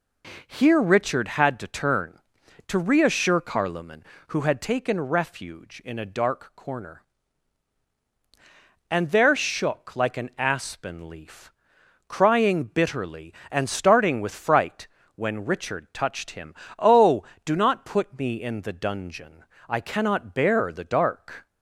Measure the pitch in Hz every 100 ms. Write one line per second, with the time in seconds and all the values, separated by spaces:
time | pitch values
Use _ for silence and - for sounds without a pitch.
0 | _ _ - - _ - 285 330 185 196
1 | - 135 110 - 143 123 98 - 143 120
2 | 82 82 _ _ _ - - 190 175 294
3 | 285 - - 175 - 113 95 85 82 78
4 | - - _ 156 143 139 - 247 - 196
5 | 131 170 160 - 87 82 - - - 117
6 | 104 98 120 131 - - - 127 90 80
7 | _ _ _ _ _ _ _ _ _ _
8 | _ _ _ _ _ _ _ _ _ 170
9 | 165 214 254 285 - - 165 - - 123
10 | 123 - 120 - 131 135 - - 95 85
11 | 82 82 78 - - _ _ _ _ _
12 | _ - 196 233 220 180 123 - 165 139
13 | 90 80 80 - - 139 135 - 190 226
14 | 196 123 104 - - 151 87 - - _
15 | _ - 107 107 101 - - 92 76 -
16 | 135 - - - 78 - - - 214 233
17 | 208 117 - _ - 160 220 233 - 202
18 | 196 131 131 113 120 113 101 87 104 98
19 | 90 82 78 80 _ _ - 117 - 208
20 | 214 202 110 127 160 226 90 82 82 127
21 | 165 - - - _ _